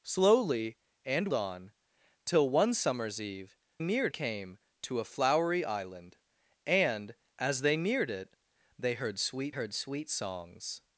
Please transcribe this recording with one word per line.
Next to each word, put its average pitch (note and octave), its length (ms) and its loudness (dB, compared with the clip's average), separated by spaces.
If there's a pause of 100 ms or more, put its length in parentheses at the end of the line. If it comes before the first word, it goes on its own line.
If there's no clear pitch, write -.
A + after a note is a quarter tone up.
Slowly F#3 720 4 (280)
and D3 280 0
on, F#2+ 400 -4 (520)
till D3+ 240 6
one F3+ 240 4
summer's A2+ 480 -2
eve G2 360 -8 (220)
neared G#3+ 340 0
came G2+ 500 -6 (240)
to B2 180 -2
a A2+ 40 -4
flowery E3 600 2
island, F#2 540 -6 (480)
and A#2 480 2 (240)
as C3 240 0
they D3 140 4
neared F#3 340 0
it F#2+ 240 -6 (440)
they B2 160 -2
heard A2 240 -4
sweet C#3 380 -4
heard B2 220 -6
sweet C#3+ 360 -6
songs. F#2 720 -6 (160)